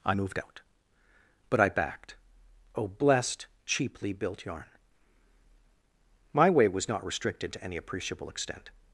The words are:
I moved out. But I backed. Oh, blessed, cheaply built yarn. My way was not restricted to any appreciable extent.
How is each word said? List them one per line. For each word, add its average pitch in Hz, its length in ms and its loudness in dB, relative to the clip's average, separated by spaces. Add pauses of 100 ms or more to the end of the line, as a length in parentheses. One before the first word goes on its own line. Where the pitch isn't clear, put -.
I 95 100 2
moved 98 260 -2
out. - 240 -10 (880)
But 123 100 2
I 101 100 8
backed. - 460 -4 (600)
Oh, 110 140 -4
blessed, 127 580 2 (180)
cheaply - 480 -4
built 98 320 -6
yarn. 82 200 -10 (1700)
My 165 180 6
way 135 160 8
was 95 220 0
not 107 160 -4
restricted 90 480 -6
to - 100 -12
any 92 140 -8
appreciable - 520 -8
extent. - 420 -12 (240)